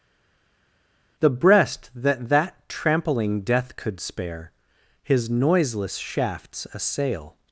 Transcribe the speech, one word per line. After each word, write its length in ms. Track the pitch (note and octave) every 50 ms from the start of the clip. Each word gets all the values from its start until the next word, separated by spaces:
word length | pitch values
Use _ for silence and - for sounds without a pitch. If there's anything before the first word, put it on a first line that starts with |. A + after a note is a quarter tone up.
| _ _ _ _ _ _ _ _ _ _ _ _ _ _ _ _ _ _ _ _ _ _ _ _
"The 100 | D#3+ D3
breast 580 | B2+ B2+ D#3+ F#3 G#3 G3+ D3 - - - - - -
that 340 | A#2+ B2 C#3+ C#3 B2 B2 A#2
that 400 | C#3+ D3 E3 F#3+ _ _ _ _
trampling 720 | - - - D#3+ D#3 E3 - E3 C#3 A#2+ A2 G#2 G#2 G#2
Death 340 | G2 G#2+ A#2+ B2+ B2 B2 -
could 240 | - - A2 G2 F2+
spare, 520 | - - - - F#2 F2 E2+ E2 E2 - _ _ _ _ _ _ _ _ _ _
His 300 | _ - C#3 B2+ A2+ A2+
noiseless 640 | A#2+ A#2+ C3 D3+ F3+ F#3 D#3 B2 A2+ G#2 G2 F#2+ -
shafts 720 | - - - - D3+ B2+ G#2+ F2 E2 - - - - - - -
assail." 640 | G#2 - - - - C#3 C#3 G#2 D#2+ D2 D2+ _ _ _ _